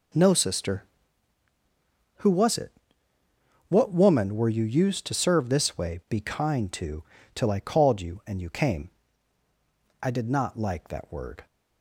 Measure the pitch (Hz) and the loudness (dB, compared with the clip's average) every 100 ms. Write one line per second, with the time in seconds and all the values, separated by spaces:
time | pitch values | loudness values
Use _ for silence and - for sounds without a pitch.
0 | _ 156 190 175 95 - - 95 _ _ | _ 4 4 4 0 -4 -4 -6 _ _
1 | _ _ _ _ _ _ _ _ _ _ | _ _ _ _ _ _ _ _ _ _
2 | _ _ 208 175 226 - - _ _ _ | _ _ 2 4 2 0 -8 _ _ _
3 | _ _ _ _ _ _ _ 180 - 170 | _ _ _ _ _ _ _ 2 2 4
4 | 202 139 98 107 117 110 110 131 196 196 | 6 6 2 0 0 0 0 2 0 -2
5 | - - - 170 120 143 - - 85 85 | -8 -2 2 2 2 -2 -2 -4 -8 -8
6 | _ 110 - - 151 139 95 - 82 78 | _ -6 -4 -6 -4 -2 -4 -6 -8 -8
7 | - - _ - 113 101 - 160 143 104 | -14 -20 _ -4 -2 -2 0 4 4 2
8 | 87 90 - 95 87 - 147 80 78 _ | -6 -12 -8 -8 -8 -2 -2 -2 -8 _
9 | _ _ _ _ _ _ _ _ _ _ | _ _ _ _ _ _ _ _ _ _
10 | 131 127 113 139 120 - 107 90 _ 73 | -4 -4 -2 -2 -2 -4 -4 -4 _ -12
11 | - 76 62 - - _ _ _ | -10 -10 -10 -14 -20 _ _ _